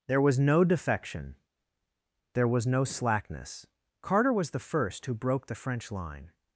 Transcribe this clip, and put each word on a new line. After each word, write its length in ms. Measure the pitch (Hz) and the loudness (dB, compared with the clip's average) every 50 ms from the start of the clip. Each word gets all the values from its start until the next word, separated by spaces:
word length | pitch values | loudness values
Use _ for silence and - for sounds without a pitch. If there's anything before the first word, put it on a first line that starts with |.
| _ | _
There 140 | - 131 139 | 0 2 4
was 180 | 139 143 131 131 | 4 4 4 4
no 240 | 139 143 147 165 185 | 4 4 6 6 6
defection. 720 | 170 180 147 - - 113 95 - - - 82 69 67 65 _ _ _ _ _ _ _ _ _ _ _ _ _ _ _ _ _ _ _ _ | 4 2 0 0 -2 -2 -2 -4 -10 -12 -10 -12 -12 -14 _ _ _ _ _ _ _ _ _ _ _ _ _ _ _ _ _ _ _ _
There 140 | 123 123 | 0 2
was 180 | 117 120 123 107 | 2 2 2 2
no 180 | 127 127 131 135 | 2 2 2 0
slackness. 840 | - - - 127 120 107 104 - _ - 65 60 - - - - _ _ _ _ _ _ _ | -2 -4 -4 0 0 0 0 -2 _ -12 -12 -12 -14 -16 -18 -20 _ _ _ _ _ _ _
Carter 320 | - - 185 208 247 269 247 | -4 0 2 2 4 2 2
was 160 | 208 175 - | 0 -2 -2
the 100 | - 127 | -4 -8
first 460 | - - - 156 135 131 - - - | -8 -4 -2 -2 -2 -2 -4 -8 -8
who 80 | - 123 | -6 -6
broke 320 | 110 - 127 131 135 - | -4 -2 -2 -2 -2 -4
the 100 | - 117 | -8 -12
French 360 | - - 135 123 117 - - | -8 -6 -6 -6 -6 -6 -8
line. 400 | 104 95 87 78 73 71 71 80 _ _ _ _ _ | -8 -8 -8 -8 -10 -12 -16 -20 _ _ _ _ _